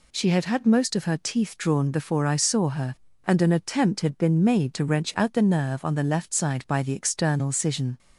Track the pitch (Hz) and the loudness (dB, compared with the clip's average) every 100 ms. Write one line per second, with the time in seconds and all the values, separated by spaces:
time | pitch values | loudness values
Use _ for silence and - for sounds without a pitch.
0 | _ - 190 180 175 247 226 226 254 202 | _ -2 2 2 0 0 4 2 2 -4
1 | 170 165 - 240 208 - 165 147 143 147 | -2 -4 -4 -4 -4 -2 0 2 2 -2
2 | - 156 147 147 - 226 165 143 131 - | -2 -2 0 0 0 0 0 -2 -6 -8
3 | - - - 185 170 170 - 277 220 - | -18 -8 0 2 4 2 0 0 0 0
4 | 156 143 165 160 202 240 135 - 147 151 | -4 0 2 4 4 2 0 -2 0 0
5 | 160 - 220 233 202 170 135 135 160 147 | -2 -2 -2 2 2 2 0 -4 -2 -2
6 | 143 156 - - 151 131 - 139 131 135 | 0 -2 -2 -2 -2 -2 -2 -2 -2 -4
7 | - - 160 143 139 135 160 139 127 123 | -4 -2 0 0 -2 -2 -2 -2 -4 -6
8 | _ | _